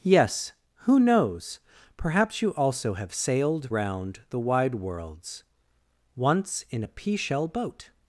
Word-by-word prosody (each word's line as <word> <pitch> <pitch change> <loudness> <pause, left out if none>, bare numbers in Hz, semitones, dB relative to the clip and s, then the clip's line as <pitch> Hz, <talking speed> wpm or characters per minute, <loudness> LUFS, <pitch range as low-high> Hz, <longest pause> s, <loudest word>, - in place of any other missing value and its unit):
Yes, 190 0 +4 0.3
who 265 +2 +7
knows? 220 - +3 0.4
Perhaps 215 +8 +1
you 210 -3 +2
also 135 - 0
have 100 -2 -9
sailed 140 +2 0
round 95 -3 -4
the 125 - -4
wide 130 +1 +1
worlds 85 -4 -9 0.7
once 160 +9 +1
in 120 -5 -5
a 105 - -5
pea 205 - -4
shell 150 -4 -1
boat. 240 +9 -7
130 Hz, 135 wpm, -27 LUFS, -, 0.7 s, who